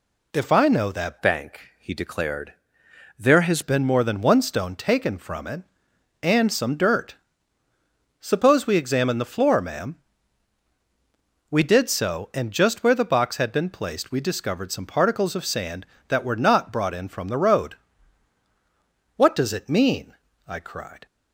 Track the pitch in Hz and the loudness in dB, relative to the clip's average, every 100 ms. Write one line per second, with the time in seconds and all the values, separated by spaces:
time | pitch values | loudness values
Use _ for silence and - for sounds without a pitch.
0 | _ _ _ 151 120 170 294 180 104 92 | _ _ _ -6 2 4 4 2 0 -4
1 | 87 - 101 80 73 - - _ - 87 | -8 0 0 0 -6 -20 -20 _ -12 -8
2 | 85 - 78 73 71 _ _ _ _ - | -8 -4 -4 -6 -10 _ _ _ _ -20
3 | - - 113 160 170 160 - 139 131 131 | -20 -2 4 4 4 -2 0 0 2 2
4 | 113 104 117 254 254 - 92 92 - 254 | 2 0 4 2 2 -4 -4 -6 -2 -2
5 | 156 95 - 80 73 151 - _ _ _ | -2 -8 -10 -10 -8 -12 -14 _ _ _
6 | _ _ 160 233 226 - 120 151 185 233 | _ _ 0 2 2 0 -2 0 0 0
7 | - - _ _ _ _ _ _ _ _ | -4 -20 _ _ _ _ _ _ _ _
8 | _ _ - 196 254 285 - 190 131 131 | _ _ -4 4 4 4 2 0 2 0
9 | 127 117 120 - 285 180 85 76 107 165 | 2 0 -4 0 2 2 -2 -8 -10 -12
10 | _ _ _ _ _ _ _ _ _ _ | _ _ _ _ _ _ _ _ _ _
11 | _ _ _ _ _ 151 147 226 240 - | _ _ _ _ _ 0 4 4 4 -2
12 | 95 82 98 135 117 104 202 - 233 247 | -2 -4 -6 -6 -4 2 2 2 0 0
13 | 226 123 123 - 120 143 180 - 92 80 | 2 2 0 -2 -2 -2 -4 -6 -8 -8
14 | - 127 135 165 107 90 95 - 92 - | -6 -4 -4 -6 -6 -6 -8 -10 -4 0
15 | 190 226 190 180 - 117 85 90 - _ | 2 2 -4 -4 -4 -6 -6 -10 -14 _
16 | _ 131 123 113 165 226 - 120 95 87 | _ -2 -2 0 4 2 0 -4 -4 -4
17 | 95 - 90 123 196 185 76 - _ _ | -10 -10 -6 -2 2 2 0 -14 _ _
18 | _ _ _ _ _ _ _ _ _ _ | _ _ _ _ _ _ _ _ _ _
19 | _ - 285 - 120 104 - 185 269 139 | _ 2 2 2 -2 -4 -2 2 2 0
20 | - _ _ _ - 85 - - - - | -8 _ _ _ -14 -14 -12 -16 -16 -20
21 | - _ _ | -20 _ _